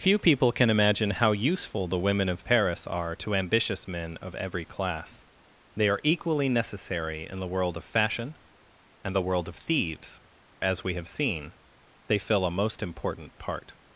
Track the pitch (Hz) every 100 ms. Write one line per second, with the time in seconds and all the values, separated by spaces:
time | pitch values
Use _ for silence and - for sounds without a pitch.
0 | 185 202 175 143 123 - 117 107 104 104
1 | 101 98 113 104 120 180 - 107 90 90
2 | 95 101 95 87 - 120 98 85 - 87
3 | 85 82 107 98 90 113 - 98 - 87
4 | 82 82 92 - 95 87 82 - 92 80
5 | - - - _ _ _ _ - 104 101
6 | 151 170 170 151 135 120 - - - 87
7 | 80 80 80 95 92 92 90 85 - 113
8 | 107 - 123 156 - _ - _ _ _
9 | 98 95 90 92 85 - - 160 85 80
10 | - - - _ _ _ 95 92 95 87
11 | 85 - 139 80 78 - _ _ _ _
12 | - 107 - 104 90 87 104 - 92 -
13 | 92 82 78 - - 78 - - _